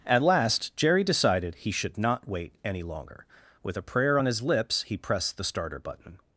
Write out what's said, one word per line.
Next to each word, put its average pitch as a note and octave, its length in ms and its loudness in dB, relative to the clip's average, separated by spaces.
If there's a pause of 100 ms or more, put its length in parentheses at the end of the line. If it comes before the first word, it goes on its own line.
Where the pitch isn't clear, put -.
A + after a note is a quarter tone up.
At B2 160 4
last D3 540 2
Jerry F3 280 4
decided F#2 520 2
he - 160 -4
should - 260 -4
not A#2 300 0
wait F2 260 -6 (100)
any F#2 200 -4
longer. D#2 420 -10 (380)
With F#2+ 140 -4
a F#2+ 60 -6
prayer C#3 340 2
on C3+ 100 2
his A#2 160 0
lips, B2+ 420 0
he G#2+ 120 -4
pressed - 420 -4
the F#2 60 -8
starter D#2 360 -6
button. F2 400 -14 (180)